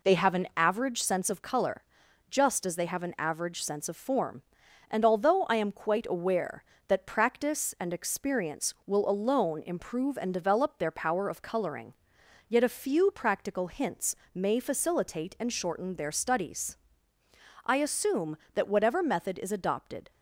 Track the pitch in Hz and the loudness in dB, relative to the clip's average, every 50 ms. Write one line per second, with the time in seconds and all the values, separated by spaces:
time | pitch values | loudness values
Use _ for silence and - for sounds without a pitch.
0 | _ 190 190 165 190 190 175 180 180 - _ 160 165 170 185 214 262 269 240 - | _ 6 6 6 6 2 2 2 -2 -2 _ 4 4 4 4 2 -4 -2 -2 -4
1 | - - 196 185 185 - 196 - - - - 247 190 131 - - _ _ _ _ | 0 0 0 0 0 -2 -4 -4 -6 -2 0 0 0 0 -2 -6 _ _ _ _
2 | _ _ _ _ _ _ - 262 277 262 - - - 185 165 175 170 170 180 175 | _ _ _ _ _ _ 2 4 4 4 4 0 -2 -2 -2 -2 -2 -2 -2 -4
3 | 175 175 - - 151 160 160 160 170 175 170 - - - 151 147 - - 165 - | -4 -6 -4 -2 -2 -2 -2 -2 -4 -6 -4 -6 -6 -6 -6 -6 -6 -8 -10 -8
4 | - - 269 247 170 123 - 135 _ _ _ _ _ - - - - _ - 226 | -4 0 0 0 0 -2 -6 -12 _ _ _ _ _ -20 -20 -20 -12 _ 0 4
5 | 233 226 220 208 214 302 370 381 370 - 226 220 208 202 - - - 214 208 233 | 6 6 6 6 4 4 4 4 2 2 2 0 0 -2 -4 -4 0 0 0 0
6 | 226 - - 175 170 190 185 170 156 - - - _ _ _ _ _ - 196 190 | 0 -2 -4 0 2 2 2 2 0 -2 -8 -14 _ _ _ _ _ 0 0 0
7 | _ - - 233 214 254 - - - 294 302 - - - - _ 185 175 175 - | _ -4 2 2 2 2 2 -2 -4 -2 -2 -2 -4 -6 -6 _ -6 -6 -6 -6
8 | - - - - - 277 277 240 180 151 147 - - - - _ _ - 196 202 | -4 -6 -6 -4 -2 -2 0 0 -2 -2 -4 -4 -6 -6 -6 _ _ 0 0 2
9 | 202 - 202 202 208 240 277 269 202 165 156 156 - - 175 175 - - - 247 | 2 2 0 0 0 2 2 2 2 2 -2 -4 -6 -8 -8 -8 -8 -6 -4 -2
10 | 262 285 262 - - 185 180 185 170 196 202 226 277 302 _ _ 175 160 - - | -2 -2 -2 -2 -4 -4 -4 0 2 2 4 4 2 0 _ _ -2 -2 -2 -2
11 | - 160 165 185 202 185 165 - - - - 226 208 160 139 120 113 110 - _ | -2 0 0 0 -2 -2 -6 -8 -10 -4 -4 -2 -2 -2 -6 -6 -12 -14 -20 _
12 | _ _ _ _ _ - - - _ _ 214 233 240 233 - - - 269 269 330 | _ _ _ _ _ -20 -20 -20 _ _ 2 2 2 2 0 -4 -4 0 2 4
13 | 381 403 - - - 220 196 - _ 202 - 185 180 170 - - 277 175 - _ | 4 4 2 2 0 0 0 0 _ -8 -4 -4 -6 -6 -4 -4 -4 -4 -4 _
14 | - - - _ - _ _ 180 190 202 214 254 - - 269 - - 330 349 302 | -4 -6 -6 _ -14 _ _ -2 0 0 0 0 0 -2 -4 -2 0 0 0 0
15 | 185 - - 165 160 190 - _ 226 240 226 - - 175 156 - 180 185 185 156 | -2 -2 -4 -8 -8 -8 -8 _ -6 -4 -4 -2 -2 -4 -4 -4 -6 -6 -6 -4
16 | 147 147 156 - - - 254 233 175 131 - - - - - _ _ _ _ _ | -6 -4 -4 -4 0 0 0 0 -2 -6 -6 -8 -8 -8 -10 _ _ _ _ _
17 | _ _ _ _ _ _ _ _ - - - - - - 254 277 294 285 - - | _ _ _ _ _ _ _ _ -20 -20 -20 -8 -2 0 2 2 2 0 -2 0
18 | - 415 381 220 165 156 151 - _ _ _ 202 185 196 202 208 208 226 240 370 | 0 0 2 0 0 -2 -6 -10 _ _ _ -2 0 2 2 4 4 4 2 2
19 | 370 277 196 175 - 196 180 - - 185 214 196 175 175 135 123 _ _ - 92 | 0 2 0 0 -2 -4 -6 -6 -4 -6 -4 -2 -2 -2 -2 -2 _ _ -14 -14
20 | - - _ _ | -14 -16 _ _